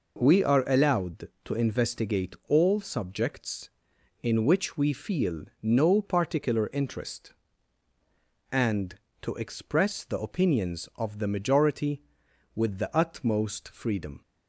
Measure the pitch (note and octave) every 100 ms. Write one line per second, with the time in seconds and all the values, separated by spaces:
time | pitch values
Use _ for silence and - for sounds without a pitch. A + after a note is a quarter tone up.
0 | _ - B2+ F#3+ - C#3 C3 C3+ D3 A#2
1 | F2+ - - _ - A2 A#2 G#2+ A#2+ -
2 | G#2+ G2+ F#2 - _ D3+ F3+ G#3 - -
3 | F#2 G2 B2 - - - - _ _ _
4 | _ _ A#2+ A2+ A2+ F#3 - - D3 C3+
5 | - F3 G2 E2 - _ A2 A#2+ D#3+ G3+
6 | - F3 E3 D#3 - A2+ G#2+ C#3 C#3 -
7 | - - - _ _ _ _ _ _ _
8 | _ _ _ _ _ C3+ A#2+ G#2+ F#2 -
9 | _ _ - - A2+ - - D3+ G3+ -
10 | - G#2+ A2+ - F#3 C3 F2+ E2+ - -
11 | A2 G#2 G#2 G2+ G#2 C#3 D3+ - D3 C#3+
12 | _ _ _ _ _ - A2+ F#2+ G#2+ D#3
13 | E3 - A#2+ G#2+ A2 - - - A#2+ G2+
14 | D#2+ C#2+ _ _